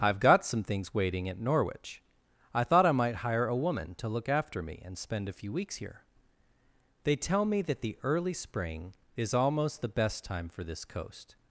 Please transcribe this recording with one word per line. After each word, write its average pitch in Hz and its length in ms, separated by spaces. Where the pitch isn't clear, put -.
I've 101 160
got 139 240
some 113 200
things 98 320
waiting 92 340
at 92 100
Norwich. 120 600
I 120 80
thought 180 240
I 160 40
might 120 260
hire 120 280
a 120 100
woman 123 440
to 117 100
look 110 180
after 139 360
me 80 200
and 92 140
spend 101 320
a 95 40
few 101 200
weeks 190 220
here. - 300
They 147 120
tell 196 300
me 208 160
that 151 200
the 110 200
early 170 320
spring 85 600
is 117 200
almost 147 460
the 127 60
best 110 360
time 85 260
for - 140
this 80 220
coast." - 500